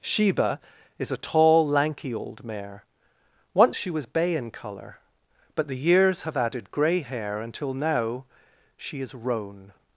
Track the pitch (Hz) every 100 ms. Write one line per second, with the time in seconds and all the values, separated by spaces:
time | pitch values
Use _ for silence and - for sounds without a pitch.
0 | - - 208 143 110 143 - - _ _
1 | 127 135 - 160 160 160 151 143 156 151
2 | 135 113 113 110 117 107 101 101 _ _
3 | _ _ _ _ _ 170 240 - 190 156
4 | 127 160 175 160 120 - 110 101 107 -
5 | _ _ _ _ _ - 151 131 151 180
6 | 190 180 160 139 117 123 104 - 151 180
7 | 127 127 104 104 117 - 143 131 156 143
8 | 113 123 131 _ _ _ _ _ - 139
9 | 131 120 117 113 101 101 98 _ _